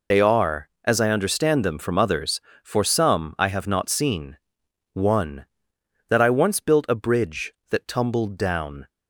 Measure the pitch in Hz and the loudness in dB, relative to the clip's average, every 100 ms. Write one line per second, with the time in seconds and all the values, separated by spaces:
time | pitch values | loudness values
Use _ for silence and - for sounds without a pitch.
0 | _ 101 104 113 87 76 - _ - 113 | _ 4 4 4 0 -4 -10 _ -2 0
1 | 107 107 95 - 156 147 95 78 - 90 | 2 0 -2 0 0 2 0 -4 -2 0
2 | 104 80 - - _ _ - 107 98 - | 2 0 -2 -8 _ _ -4 -2 0 2
3 | 160 92 80 - 98 98 101 95 - - | 2 2 -2 -4 -2 -2 -2 -4 -2 -2
4 | 147 90 69 71 _ _ _ _ _ 92 | -2 -4 -8 -16 _ _ _ _ _ -2
5 | 101 110 80 69 - _ _ _ _ _ | 0 0 -2 -10 -18 _ _ _ _ _
6 | _ 117 120 127 185 202 - 151 - 117 | _ 4 4 4 2 0 2 2 2 -2
7 | 113 120 95 76 - _ _ - - - | 0 0 0 -6 -12 _ _ -6 -2 -2
8 | 120 117 110 95 95 85 76 71 67 _ | 0 -2 -4 -4 -2 -2 -6 -12 -18 _